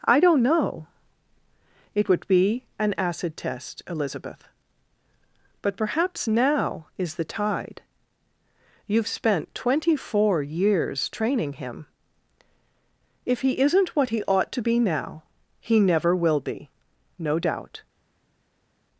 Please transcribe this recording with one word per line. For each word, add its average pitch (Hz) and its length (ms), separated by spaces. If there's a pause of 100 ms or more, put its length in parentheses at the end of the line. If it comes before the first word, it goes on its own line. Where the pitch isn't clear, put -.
"I 254 140
don't 330 220
know." 233 460 (1040)
"It 208 160
would 180 220
be 196 340 (160)
an 208 180
acid 175 400
test, - 520
Elizabeth. 143 560 (1160)
But 202 160
perhaps 294 520
now 220 640 (100)
is 175 160
the 165 100
tide. 202 560 (1040)
You've 214 220
spent - 460
twenty 302 420
four 202 460
years 156 680
training 220 460
him. 147 320 (1400)
If 247 160
he 262 180
isn't 320 380
what 269 140
he 220 140
ought - 280
to 233 100
be 233 160
now, 160 440 (360)
he 220 220
never 175 340
will 165 260
be, 131 300 (480)
no 160 200
doubt." 147 440 (1160)